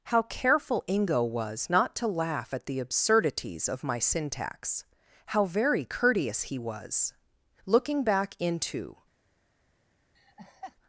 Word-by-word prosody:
How 230 Hz, -1 st, +3 dB
careful 255 Hz, +3 st, +2 dB
Ingo 185 Hz, -11 st, +1 dB
was 110 Hz, -2 st, -4 dB
not 180 Hz, +1 st, +3 dB
to 235 Hz, -, -1 dB
laugh 165 Hz, -8 st, -3 dB
at 130 Hz, -, -6 dB
the 135 Hz, -1 st, -4 dB
absurdities 130 Hz, -, +2 dB
of 130 Hz, +2 st, -6 dB
my 120 Hz, -4 st, -2 dB
syntax! 150 Hz, +3 st, -1 dB, 0.4 s
How 210 Hz, -1 st, +2 dB
very 215 Hz, -, +1 dB
courteous 150 Hz, -, +2 dB
he 135 Hz, -, -6 dB
was! 115 Hz, -3 st, -2 dB, 0.5 s
Looking 265 Hz, +7 st, +3 dB
back 200 Hz, -3 st, +1 dB
into 170 Hz, -1 st, -3 dB
170 Hz, 115 wpm, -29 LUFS, -, 0.5 s, How